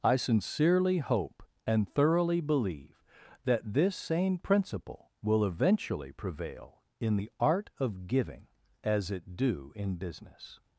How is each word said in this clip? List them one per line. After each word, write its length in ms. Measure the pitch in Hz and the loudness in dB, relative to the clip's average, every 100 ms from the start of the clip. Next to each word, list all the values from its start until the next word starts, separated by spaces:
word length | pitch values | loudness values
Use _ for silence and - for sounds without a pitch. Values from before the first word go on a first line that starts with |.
I 120 | 117 | 4
sincerely 800 | 131 - 110 - - 160 180 185 185 | 2 2 2 0 0 2 4 2 0
hope 460 | 135 113 80 - - _ - | 0 -2 -2 -10 -20 _ 0
and 200 | 110 | 0
thoroughly 560 | 104 - 151 170 170 170 | 2 2 4 4 2 -2
believe 640 | 147 147 101 76 67 _ _ - - - | 0 0 0 -4 -12 _ _ -20 -20 -6
that 280 | - 117 113 | 0 0 2
this 220 | 110 190 | 2 2
same 440 | - - 165 190 180 | -2 -4 0 0 -2
principle 720 | - 202 190 82 - - _ _ | 2 2 2 -8 -8 -14 _ _
will 220 | 107 110 | 0 2
eventually 680 | 101 85 147 214 - 85 69 | 2 2 2 2 0 -6 -6
prevail 720 | - 98 76 80 65 57 _ _ _ | -8 -8 -6 -8 -8 -16 _ _ _
in 160 | 113 | 0
the 160 | 104 104 _ | 0 -2 _
art 320 | 127 185 208 _ | 0 0 -4 _
of 280 | 131 95 90 | -4 -4 -2
giving 400 | 131 87 62 - _ _ _ | 0 0 -8 -20 _ _ _
as 280 | 110 107 90 | 0 0 0
it 260 | 95 92 90 | -6 -8 -2
do 340 | 131 78 67 | 0 0 -6
in 200 | 104 98 | -6 -4
business. 640 | 87 90 - - - - - _ | -2 -6 -8 -16 -18 -20 -20 _